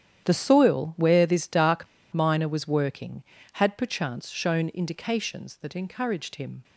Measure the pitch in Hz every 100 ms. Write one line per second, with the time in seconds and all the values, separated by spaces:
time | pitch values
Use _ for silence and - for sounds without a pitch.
0 | _ _ - 170 - 277 254 139 156 160
1 | 160 175 170 175 - 170 160 170 - _
2 | _ 165 160 156 156 151 - 147 143 -
3 | 120 123 - - - - 202 202 247 -
4 | 139 120 - - 175 165 160 - 170 170
5 | - 233 - - 135 - 147 180 185 -
6 | 247 180 - - 131 127 -